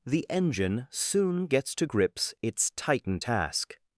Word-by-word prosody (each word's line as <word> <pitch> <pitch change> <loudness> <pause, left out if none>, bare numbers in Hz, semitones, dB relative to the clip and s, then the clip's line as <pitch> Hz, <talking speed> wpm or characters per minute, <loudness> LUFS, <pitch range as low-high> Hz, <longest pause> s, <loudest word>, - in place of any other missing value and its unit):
The 150 +5 0
engine 125 - 0
soon 185 -2 +1
gets 135 -5 +1
to 165 - +1
grips 125 -11 +1
its - - +1
titan 95 -2 -1
task. 85 - -2
145 Hz, 135 wpm, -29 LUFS, 105-180 Hz, -, soon